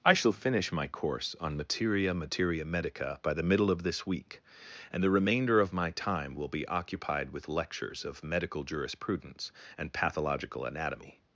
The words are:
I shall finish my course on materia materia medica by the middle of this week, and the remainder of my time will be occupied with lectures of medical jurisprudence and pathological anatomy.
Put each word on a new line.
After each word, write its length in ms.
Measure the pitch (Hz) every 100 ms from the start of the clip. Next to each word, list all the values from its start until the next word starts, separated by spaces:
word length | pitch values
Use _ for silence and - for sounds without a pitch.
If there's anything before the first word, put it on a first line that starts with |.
I 120 | 90
shall 160 | 95 117
finish 400 | 101 131 113 -
my 160 | 82 73
course 480 | - 80 62 - -
on 180 | 82 73
materia 580 | 73 - 110 101 95
materia 500 | 87 76 - 90 80
medica 540 | 78 85 80 - 67 -
by 140 | -
the 80 | 76
middle 260 | 85 98 101
of 140 | 87
this 240 | 87 - -
week, 340 | 90 - - _ - - - -
and 120 | -
the 80 | 95
remainder 480 | 98 98 120 127 110
of 140 | 95
my 180 | 90 85
time 420 | - - 87 71
will 140 | 69 73
be 200 | 76 -
occupied 640 | 87 87 92 - 73 67
with 160 | 71 -
lectures 560 | 80 80 - - -
of 200 | - 78
medical 400 | 78 85 82 76
jurisprudence 880 | 71 78 64 - - 87 71 - - - - -
and 160 | 78
pathological 720 | - 80 78 76 67 - 60
anatomy. 560 | 64 73 76 64 - - _